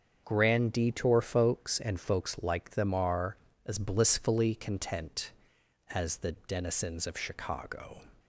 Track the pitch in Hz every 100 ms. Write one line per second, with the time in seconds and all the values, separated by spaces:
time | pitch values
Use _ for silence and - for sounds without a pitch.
0 | _ _ - 107 110 117 117 120 120 -
1 | 127 117 - 123 117 127 - - 120 92
2 | - 95 - - 87 85 - - 101 92
3 | 92 87 92 - _ _ - 101 101 101
4 | 110 - - 113 113 110 - 98 - 87
5 | 80 - - - _ _ _ _ _ 95
6 | 85 - 90 78 - 90 87 - 90 82
7 | - - - - - 73 - - - -
8 | - -